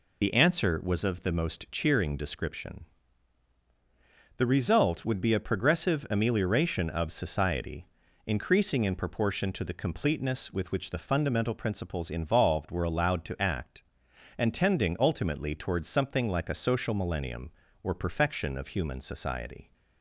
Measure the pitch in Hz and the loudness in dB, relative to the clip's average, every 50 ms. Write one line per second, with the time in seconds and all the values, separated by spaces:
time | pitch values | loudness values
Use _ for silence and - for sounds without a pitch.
0 | _ _ _ _ 101 101 - 117 147 180 175 - - 92 82 - - 90 90 85 | _ _ _ _ 0 2 4 6 6 6 4 4 2 2 2 0 0 0 0 2
1 | - 98 90 - - 92 85 85 82 82 - - - - - - - 151 147 117 | 2 0 -2 0 -2 0 0 2 0 0 -2 -6 -10 -8 -6 -2 0 2 2 2
2 | 90 73 71 71 73 - - - - 73 - - - - - - - _ _ _ | 2 0 -2 -4 -4 -6 -4 -4 -4 -4 -4 -8 -12 -12 -12 -12 -16 _ _ _
3 | _ _ _ _ _ _ _ _ _ _ _ _ _ _ _ _ _ _ _ _ | _ _ _ _ _ _ _ _ _ _ _ _ _ _ _ _ _ _ _ _
4 | _ _ _ _ _ _ - - 131 117 131 139 123 190 220 226 147 90 85 - | _ _ _ _ _ _ -2 -2 2 4 4 4 4 6 6 6 6 4 2 -2
5 | - 107 110 95 90 113 110 104 - - 117 95 104 143 170 - - 185 165 143 | -2 -2 -2 2 2 2 2 2 2 -2 -2 2 2 2 2 2 2 0 0 0
6 | - - 110 101 110 120 120 107 95 90 104 127 170 165 - - 85 82 - 82 | -2 -2 0 2 2 2 2 2 2 4 2 2 2 0 0 -2 -2 0 0 -2
7 | 85 80 - - 92 - - - 95 92 78 64 - - 67 71 - _ _ _ | -2 -2 -2 -4 -2 -2 0 0 2 2 0 -2 -4 -6 -10 -12 -14 _ _ _
8 | _ _ _ _ _ - 107 104 - - 175 208 202 - - 127 110 98 92 - | _ _ _ _ _ -2 -2 -2 2 2 2 4 4 2 2 2 2 2 0 0
9 | - 87 - - 107 101 - - - 98 90 - - 90 - - - 92 82 - | -4 -6 0 0 0 0 0 0 -2 -4 -2 -4 -6 -6 -6 -4 -4 -4 -4 -2
10 | - 147 160 107 123 131 131 - - - - 98 90 - - 90 - - - 85 | -2 -2 -2 0 -2 -4 -2 -4 -6 -4 -4 -4 -4 -2 -4 -4 -4 -6 -8 -8
11 | - - 135 147 151 143 120 113 113 117 110 - - 110 104 - - - - 90 | -2 0 0 2 2 2 2 0 0 0 -4 -4 -4 -4 -4 -4 -8 -6 -4 -4
12 | 82 - 80 82 82 78 113 123 113 87 78 78 - - 87 87 85 85 82 82 | -4 -2 -4 -4 0 2 4 4 6 6 4 2 -2 -4 -2 -2 0 0 0 0
13 | 85 90 92 87 - - - - 101 95 76 60 - _ _ - _ _ _ _ | 2 2 0 -2 -4 -8 -4 -2 -2 -2 -2 -4 -8 _ _ -20 _ _ _ _
14 | _ _ _ - - - - - 117 113 - - 175 202 196 147 107 82 85 - | _ _ _ -20 -20 -16 -4 0 0 0 2 2 2 2 2 2 2 0 2 2
15 | 123 156 - - 101 85 73 67 73 73 78 - - - 90 87 78 - - 147 | 2 2 2 0 -2 -2 -2 -2 -4 -4 -4 -4 -2 -2 -2 -2 -2 0 0 0
16 | 135 131 - 139 120 107 92 85 82 - 80 - - 123 127 123 - - 107 101 | -2 0 -2 -2 -2 0 -2 -2 -2 -2 -4 -2 0 0 0 0 0 -2 -2 -2
17 | 92 87 82 76 69 64 58 58 64 - - _ _ _ _ _ - 95 92 - | -2 -2 -2 -2 -4 -6 -8 -8 -10 -14 -16 _ _ _ _ _ -4 -4 -4 -2
18 | - 87 - - 147 147 - - - 73 67 67 69 - - 101 85 73 65 65 | -4 -4 0 0 0 0 0 -4 -4 -4 -4 -6 -8 -6 -4 -4 -2 -2 -4 -6
19 | - - - - - 71 64 62 58 - - - - _ _ _ _ _ _ _ | -8 -8 -8 -6 -4 -4 -6 -6 -8 -10 -12 -16 -18 _ _ _ _ _ _ _